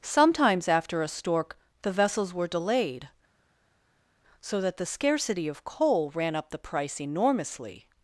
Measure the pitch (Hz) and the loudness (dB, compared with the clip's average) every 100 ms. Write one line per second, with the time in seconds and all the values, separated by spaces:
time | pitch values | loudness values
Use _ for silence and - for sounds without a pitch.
0 | - - 311 330 254 185 170 165 - 170 | 0 6 6 6 4 4 2 2 2 -4
1 | 156 - - 165 156 - _ _ 208 185 | -4 -4 0 0 -2 -12 _ _ -4 2
2 | 202 220 190 180 175 170 180 254 180 127 | 2 2 -4 -4 -4 -2 0 0 0 -6
3 | 143 _ _ _ _ _ _ _ _ _ | -16 _ _ _ _ _ _ _ _ _
4 | _ _ _ _ - 202 190 180 175 - | _ _ _ _ -6 -2 -2 -2 -8 0
5 | 285 294 - 185 151 143 - - 311 196 | 0 0 0 -2 -4 -6 -12 0 2 4
6 | 151 160 165 156 - 156 - 160 143 - | 0 -2 -2 -2 -6 -12 -6 -4 -4 -6
7 | 143 156 247 254 143 - 113 98 _ _ | -6 2 2 2 -4 -10 -12 -14 _ _